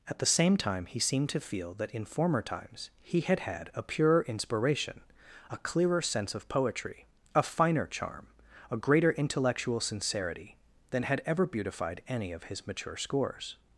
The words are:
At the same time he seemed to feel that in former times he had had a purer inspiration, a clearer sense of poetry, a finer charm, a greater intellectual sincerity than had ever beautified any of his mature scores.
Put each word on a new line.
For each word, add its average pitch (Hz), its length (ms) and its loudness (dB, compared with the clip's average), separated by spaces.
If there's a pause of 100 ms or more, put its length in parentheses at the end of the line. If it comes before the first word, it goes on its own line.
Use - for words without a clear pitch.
At - 120 -6
the - 60 0
same 180 320 6
time 92 300 0
he - 120 -8
seemed 139 300 2
to 156 100 -2
feel 90 360 -6
that 107 160 -4
in 110 140 -4
former 151 360 2
times - 480 -10 (120)
he 175 200 0
had 180 200 0
had 85 320 -6
a 117 80 -4
purer 156 460 4
inspiration, 117 760 0 (500)
a - 60 -8
clearer 175 440 2
sense 104 320 -2
of - 160 -8
poetry, - 560 -2 (300)
a 151 80 6
finer 160 420 2
charm, 76 440 -8 (420)
a 123 60 -2
greater 156 340 6
intellectual 127 680 0
sincerity 95 760 -4 (340)
than 123 120 0
had 139 240 0
ever 160 180 2
beautified 95 640 -4
any 107 260 -4
of 82 120 -12
his - 220 -10
mature 95 300 -8
scores. - 600 -4 (200)